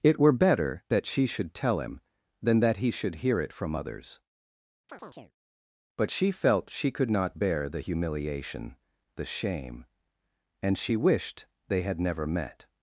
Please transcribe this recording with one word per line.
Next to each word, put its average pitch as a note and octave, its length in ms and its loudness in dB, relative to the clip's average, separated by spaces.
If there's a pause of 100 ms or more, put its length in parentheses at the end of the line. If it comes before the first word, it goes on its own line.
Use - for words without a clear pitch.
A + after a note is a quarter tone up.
It D#3 160 4
were D3 120 8
better A2 580 2
that G#2+ 160 2
she C3+ 220 0
should F#2 260 -4
tell A2+ 260 0
him B1+ 220 -6 (400)
than A2+ 180 6
that G2 180 4
he A#2+ 120 0
should F#2+ 260 -4
hear A2 240 0
it D2+ 140 -4
from D#2 220 -4
others. C2 480 -8 (1800)
But G#2+ 120 0
she G3 220 0
felt A2 380 2
she - 200 -2
could B2+ 200 -2
not F#2 300 0
bear E2 300 0
the D2 120 -6
humiliation, D2 1000 -4 (400)
the D2+ 80 -6
shame; C2+ 600 -6 (760)
and G2 160 2
she A2+ 200 0
wished - 480 0 (220)
they F#2 120 2
had F2+ 180 -2
never E2 280 0
met. D#2 400 -4 (160)